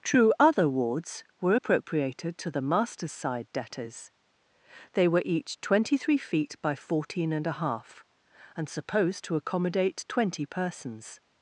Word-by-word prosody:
True 235 -5 +6
other 290 - +7
wards 130 +3 -2 0.2
were 185 +3 +4
appropriated 165 - 0
to 170 - -6
the 140 - -2
master's 170 - 0
side 125 -6 -5
debtors; 120 -2 -8 0.8
they 180 -2 +5
were 175 +1 +3
each 165 -2 -3
twenty 220 +7 +3
three 285 +2 +2
feet 155 - -2
by 150 -2 0
fourteen 160 +2 -2
and 155 +1 -2
a 155 -3 -3
half, 150 -9 -5 0.5
and 160 -2 -5
supposed 185 +5 -1
to 170 - -4
accommodate 180 +4 0
twenty 185 - -1
persons. 145 -11 -7
165 Hz, 140 wpm, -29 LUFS, 145-185 Hz, 0.8 s, other